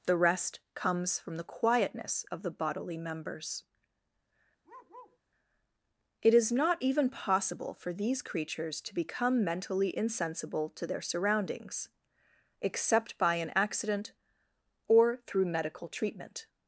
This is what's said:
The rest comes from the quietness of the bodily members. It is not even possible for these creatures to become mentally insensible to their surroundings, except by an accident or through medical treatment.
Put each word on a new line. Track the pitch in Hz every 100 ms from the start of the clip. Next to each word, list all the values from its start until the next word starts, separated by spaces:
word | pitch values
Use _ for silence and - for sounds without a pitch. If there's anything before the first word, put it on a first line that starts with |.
The | - 175
rest | 175 180 - - _
comes | - - 180 180 -
from | -
the | 165
quietness | - - 226 240 208 - - - -
of | 165
the | 202
bodily | - 156 151 180 165
members. | 165 160 156 156 - - _ _ _ _ _ _ _ _ _ _ _ 466 - 440 - _ _ _ _ _ _ _ _ _ _ _
It | 226
is | 233 220
not | 240 320 -
even | 262 277 262
possible | - - 190 - - -
for | - 180
these | 175 214 262
creatures | - 165 151 - 160 151
to | -
become | 190 165 - 247 254
mentally | 185 170 185 190 196 -
insensible | 220 - 165 165 156 160 156
to | - 165
their | -
surroundings, | - 175 202 214 190 - - - - _ _ _ _ _ _ _
except | 190 - - 226 220 -
by | 175
an | 170 165
accident | - 208 - 208 202 208 _ _ _ _ _ _ _ -
or | 226 233 254 -
through | 196 180
medical | 165 156 - 170
treatment. | - 214 180 - - - _